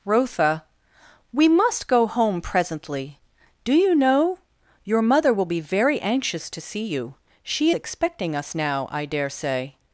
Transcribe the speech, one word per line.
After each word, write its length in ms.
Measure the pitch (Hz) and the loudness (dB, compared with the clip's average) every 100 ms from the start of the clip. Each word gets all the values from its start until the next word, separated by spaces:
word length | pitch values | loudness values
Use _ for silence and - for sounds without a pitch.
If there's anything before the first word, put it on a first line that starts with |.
"Rotha 600 | 202 220 262 - 151 160 _ _ _ _ - _ _ | 2 0 0 0 0 0 _ _ _ _ -20 _ _
we 160 | 247 320 | 4 6
must 400 | 330 466 - - | 6 4 0 0
go 200 | 247 220 | 2 2
home 340 | 240 220 180 | 0 0 0
presently. 760 | - 185 175 156 - 139 135 143 _ _ _ _ | -2 -2 0 -6 -6 -6 -6 -14 _ _ _ _
Do 100 | - | 0
you 200 | 302 381 | 2 4
know, 460 | 330 262 269 330 370 _ _ _ _ | 4 4 4 2 -2 _ _ _ _
your 200 | - 220 | -2 0
mother 280 | 226 285 311 | 4 4 2
will 140 | 208 | 0
be 160 | 175 170 | 0 -2
very 380 | 151 190 262 294 | -2 0 2 0
anxious 500 | 196 254 - 165 - | -2 -2 -2 -8 -10
to 120 | - | -14
see 260 | - 208 220 | -12 -10 -6
you. 260 | 143 120 - _ _ | -6 -6 -12 _ _
She 280 | - - 311 | -10 -2 0
expecting 600 | 226 - - 339 - 175 | 0 -6 -6 -6 -4 -4
us 200 | 147 143 | -4 -6
now, 340 | 160 151 139 135 | -4 -2 -2 -4
I 140 | 147 | -6
dare 260 | 147 147 139 | -4 -4 -4
say." 440 | - 143 131 135 _ _ | -4 -4 -4 -6 _ _